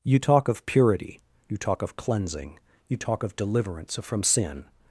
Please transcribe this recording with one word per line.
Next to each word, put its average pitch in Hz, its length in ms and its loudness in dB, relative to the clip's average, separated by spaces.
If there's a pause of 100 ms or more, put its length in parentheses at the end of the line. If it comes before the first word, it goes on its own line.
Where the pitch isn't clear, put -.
You 131 140 4
talk 139 300 4
of - 180 -2
purity, - 560 2 (260)
you 107 100 -6
talk - 260 -4
of - 120 -8
cleansing, 80 600 -6 (300)
you 123 100 -4
talk 110 240 -4
of 104 140 -6
deliverance 101 640 -4
from 104 220 -4
sin. 76 420 0 (240)